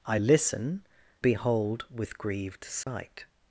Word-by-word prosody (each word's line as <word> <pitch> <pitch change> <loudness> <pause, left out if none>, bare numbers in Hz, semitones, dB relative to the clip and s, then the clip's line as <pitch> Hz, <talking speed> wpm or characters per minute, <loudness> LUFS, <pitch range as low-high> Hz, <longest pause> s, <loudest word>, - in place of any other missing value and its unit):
I 110 -1 +1
listen, 150 - +4 0.4
behold, 115 -2 +2
with 110 -5 -7
grieved 100 -2 -6
sight. - - -7
110 Hz, 105 wpm, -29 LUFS, 105-125 Hz, 0.4 s, listen